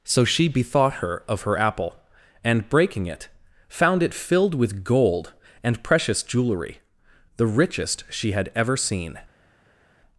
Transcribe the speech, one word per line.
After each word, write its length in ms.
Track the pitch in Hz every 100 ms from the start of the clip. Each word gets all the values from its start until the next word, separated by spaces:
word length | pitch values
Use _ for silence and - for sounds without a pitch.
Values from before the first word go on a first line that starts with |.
So 220 | - -
she 220 | 120 - 165
bethought 480 | 135 120 143 135
her 280 | - 87 87 -
of 160 | 107
her 140 | - 98
apple, 380 | 107 - 87 - _ _ _ _
and 260 | 120 117 104
breaking 360 | 143 185 - 87
it, 220 | 73 - - _ _ _
found 340 | - 170 185
it 120 | 170
filled 400 | - - 180 202
with 300 | 151 117 98
gold 500 | 95 127 113 87 - _ - -
and 200 | 120 113
precious 380 | - 160 - -
jewelry, 580 | - 120 123 92 58 - _ _ _ _ _ -
the 100 | 117
richest 580 | 110 180 - 85 - -
she 220 | - 110
had 200 | 101 95
ever 220 | 117 117 131
seen. 440 | - 95 82 64 - _ _ _ _ _ _ _ _